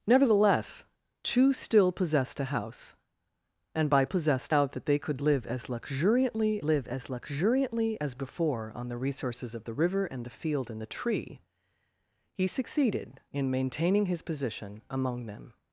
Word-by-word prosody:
Nevertheless 220 -5 +5 0.4
Chu 270 +1 +5
still 210 -8 +4
possessed 155 -8 0
a 140 - 0
house, 135 -1 -5 0.8
and 155 -2 +1
by 135 -2 +5
possessed 150 -3 0
out 145 -3 +3
that - - -8
they 145 -1 +3
could 145 -2 -4
live 145 -4 +2
as 125 +2 -5
luxuriantly 215 - +1
live 150 -3 +1
as 130 +2 -6
luxuriantly 225 - 0
as 145 -4 -3
before 130 -4 -3
on 120 0 -7
the 120 - -5
resources 125 -2 -4
of 115 - -8
the 115 - -7
river 180 +9 +1
and 130 -8 -7
the 125 - -13
field 145 -6 -2
and 110 -1 -8
the 110 - -7
tree, 235 - -3 0.9
he 185 -1 0
succeeded 240 - -1
in 135 -2 -1
maintaining 165 +11 +1
his 175 -2 -2
position 110 -9 -5
among 130 -3 -3
them. 105 0 -13
145 Hz, 155 wpm, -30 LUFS, 125-195 Hz, 0.9 s, Nevertheless